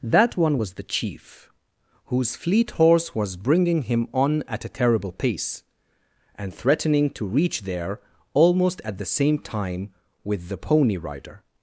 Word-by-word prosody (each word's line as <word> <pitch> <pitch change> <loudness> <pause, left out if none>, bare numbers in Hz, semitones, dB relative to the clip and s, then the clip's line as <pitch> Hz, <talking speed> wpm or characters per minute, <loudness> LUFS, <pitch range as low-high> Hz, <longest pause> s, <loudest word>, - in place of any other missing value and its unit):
That 210 - +4
one 155 -6 +2
was 105 -7 -3
the - - -10
chief, - - -6 0.5
whose 125 -2 -1
fleet 225 +7 +1
horse 165 +1 +4
was 100 -4 -3
bringing 160 - +2
him 115 -1 -1
on 140 +3 +1
at 110 -4 -6
a - - -6
terrible 115 -6 0
pace, - - -3 0.7
and 95 -2 -8
threatening 145 +2 +2
to 110 - -6
reach 130 - 0
there 90 -3 -5 0.3
almost 180 +4 +4
at 105 -3 -6
the - - -7
same 150 +1 +2
time 95 -4 -6 0.3
with 100 -4 -5
the 100 - -5
pony 130 - +2
rider. 75 -4 -11
125 Hz, 155 wpm, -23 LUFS, 100-160 Hz, 0.7 s, That